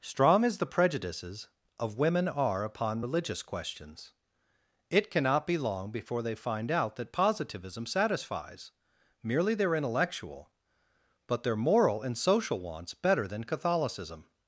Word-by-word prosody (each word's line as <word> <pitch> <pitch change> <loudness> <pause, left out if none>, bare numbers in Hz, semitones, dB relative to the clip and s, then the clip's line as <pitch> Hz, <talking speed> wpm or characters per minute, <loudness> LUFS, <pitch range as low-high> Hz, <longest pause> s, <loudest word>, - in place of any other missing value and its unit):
Strong 165 - +6
as 240 -4 +2
the 175 - 0
prejudices 95 - -1 0.3
of 115 -2 -5
women 170 +5 +3
are 135 - 0
upon 110 +1 -3
religious 165 +8 -2
questions, 75 +1 -9 0.8
it 205 +4 +3
cannot 150 -2 +3
be 175 +1 +1
long 100 - -4
before 120 +1 -5
they 115 -1 -3
find 110 +1 -4
out 110 - +1
that 120 - -8
Positivism 115 - -1
satisfies, 190 - -2 0.5
merely 165 - +2
their 190 -6 +2
intellectual, 140 -7 -2 0.8
but 120 - -2
their 115 -3 0
moral 210 - +4
and 125 -3 -4
social 195 - +2
wants 85 0 -9
better 185 - +2
than 105 +4 -7
Catholicism. 115 - -2
120 Hz, 135 wpm, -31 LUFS, 105-175 Hz, 0.8 s, Strong